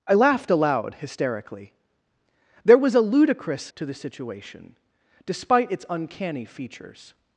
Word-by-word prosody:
I 195 - +3
laughed 250 +4 +3
aloud 155 -5 0
hysterically. 115 -7 -8 0.9
There 235 - +10
was 270 -1 0
a 245 - +7
ludicrous 230 - +1
to 160 - -9
the 140 - -9
situation, 130 -7 -14 0.5
despite 245 +5 0
its 185 - -7
uncanny 165 - -8
features. 125 +3 -17
165 Hz, 120 wpm, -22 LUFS, -, 0.9 s, There